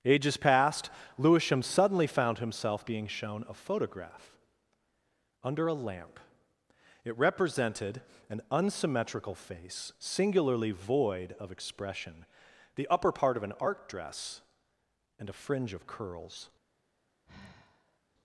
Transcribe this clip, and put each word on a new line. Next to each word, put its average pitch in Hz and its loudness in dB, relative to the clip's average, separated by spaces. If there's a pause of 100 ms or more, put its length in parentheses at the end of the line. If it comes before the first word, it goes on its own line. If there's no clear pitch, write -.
Ages 139 4
passed. 139 4 (280)
Lewisham 156 6
suddenly 185 4
found 117 2
himself 110 -2
being 107 -4
shown 107 -8
a 107 -14
photograph 95 -8 (1040)
under 151 0
a 160 0
lamp. 95 -8 (840)
It 117 -8
represented 127 0 (280)
an 107 -6 (100)
unsymmetrical 131 0
face - -14
singularly 139 2
void 95 0
of 95 -12
expression, 90 -10 (500)
the 135 -4
upper 175 4
part 131 2
of 110 -2
an 101 -4
"art" - -4
dress, - -10 (760)
and 104 -10
a 98 -12
fringe 127 -4
of 85 -14
curls. 85 -12 (1700)